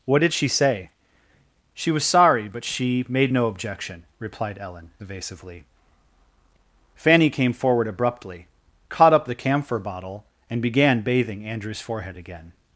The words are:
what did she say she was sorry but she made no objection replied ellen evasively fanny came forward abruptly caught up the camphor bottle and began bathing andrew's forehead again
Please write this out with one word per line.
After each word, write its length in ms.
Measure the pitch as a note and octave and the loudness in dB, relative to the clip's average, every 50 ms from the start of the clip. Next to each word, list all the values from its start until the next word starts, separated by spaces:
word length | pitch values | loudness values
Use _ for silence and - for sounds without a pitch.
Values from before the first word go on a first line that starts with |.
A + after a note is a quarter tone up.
| _ | _
what 140 | - C3+ D3 | 2 2 4
did 140 | D#3+ E3+ - | 4 2 0
she 140 | - D3+ | 0 -2
say 420 | B2 - - D3 C#3 A#2+ G2 F2+ - _ _ _ _ _ _ _ _ _ _ _ _ _ _ _ _ _ | -2 0 2 2 2 2 0 -6 -14 _ _ _ _ _ _ _ _ _ _ _ _ _ _ _ _ _
she 180 | - - E3+ | -6 -2 -2
was 140 | D#3+ D3+ C#3+ | -2 0 0
sorry 420 | - - F3+ F3 E3 C#3 A#2 G#2+ | 2 4 6 6 6 4 2 -2
but 160 | G#2+ F#2+ A#2+ - | -6 -10 -10 -10
she 420 | - - - B2+ B2 B2 B2+ B2 | -8 -6 -4 -2 0 0 -2 -2
made 260 | - B2 C3 C#3 C3 | -2 0 0 2 2
no 160 | C3 B2+ A#2+ | 2 2 2
objection 560 | A2+ G2 F2+ - G#2+ G2 - - - F#2 E2+ E2+ _ _ _ | 0 -2 -6 -8 -10 -8 -10 -12 -14 -14 -16 -20 _ _ _
replied 380 | A2+ G#2 - - A2+ G#2 G2 - | -14 -14 -8 -6 -8 -8 -6 -10
ellen 300 | G2+ F#2 F2 E2+ E2 E2 _ _ | -14 -14 -14 -16 -20 -20 _ _
evasively 640 | G#2 F#2 G2 F#2 E2+ - F#2+ E2+ - F2+ F2 F2 D2+ _ _ _ _ _ _ _ _ _ _ _ _ _ _ _ _ _ _ _ _ _ _ _ _ _ _ | -16 -14 -12 -12 -12 -14 -14 -16 -16 -18 -18 -18 -20 _ _ _ _ _ _ _ _ _ _ _ _ _ _ _ _ _ _ _ _ _ _ _ _ _ _
fanny 340 | - - D#3 D#3+ E3 D#3+ D3 | -2 4 6 6 6 6 4
came 240 | - - C3 B2 A#2+ | 2 2 0 0 0
forward 340 | - - C3 B2 A#2+ A2+ | 0 2 2 2 2 0
abruptly 600 | A2 F#2+ F2 B2 A#2+ A#2+ - - G2 F2+ F2 E2+ _ _ _ _ _ _ _ _ _ | -2 -2 -2 -2 -2 -2 -4 -16 -16 -16 -16 -18 _ _ _ _ _ _ _ _ _
caught 240 | - - E3 E3 | 4 6 6 8
up 120 | D#3+ D3+ D3+ | 8 4 2
the 80 | B2 A#2+ | -2 -10
camphor 440 | - - C3+ C#3 D3 C#3+ - B2 G#2+ | -4 -2 0 0 0 0 -2 -6 -6
bottle 460 | F#2 G2+ F#2 F#2 F#2 F#2 G2 G#2 _ _ _ _ _ _ | -4 -6 -10 -10 -10 -12 -12 -14 _ _ _ _ _ _
and 140 | A#2 A#2+ | -6 -2
began 380 | A2+ A#2+ A2+ C3+ C#3+ C#3+ B2+ A#2 | -2 0 2 4 4 4 4 2
bathing 460 | G2+ B2+ B2 B2+ A#2+ A2 G2+ G2+ G#2+ | 0 0 0 0 0 0 -4 -10 -10
andrew's 340 | A2 A2+ A2+ G2+ A2 G#2 - | -10 -10 -8 -8 -8 -10 -10
forehead 360 | - - A2+ A2 F#2 F#2+ F#2 | -8 -8 -8 -8 -8 -10 -12
again 360 | F#2 E2 G2 F2+ D#2+ E2 E2+ - _ _ _ _ | -14 -14 -14 -16 -16 -16 -20 -20 _ _ _ _